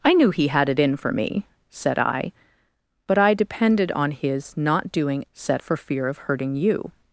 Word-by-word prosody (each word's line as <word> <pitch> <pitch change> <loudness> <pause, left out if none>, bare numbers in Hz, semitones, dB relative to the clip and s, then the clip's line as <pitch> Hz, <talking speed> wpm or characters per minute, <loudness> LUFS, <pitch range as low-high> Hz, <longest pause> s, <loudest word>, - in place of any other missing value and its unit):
'I 300 +3 +7
knew 300 - +6
he 155 -4 +1
had 140 -1 +2
it 135 - 0
in 140 -2 +4
for 140 - -4
me,' 205 +1 -2 0.2
said - - -2
I; - - 0 0.7
'but 195 +1 +3
I 205 +1 +6
depended 215 -1 +2
on 145 0 0
his 140 0 -5
not 150 +3 0
doing 140 -6 -2
said - - -2
for 165 - -2
fear 135 -3 -4
of 135 +3 -4
hurting 135 -1 -3
you.' 195 +10 -1
150 Hz, 195 wpm, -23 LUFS, 140-200 Hz, 0.7 s, I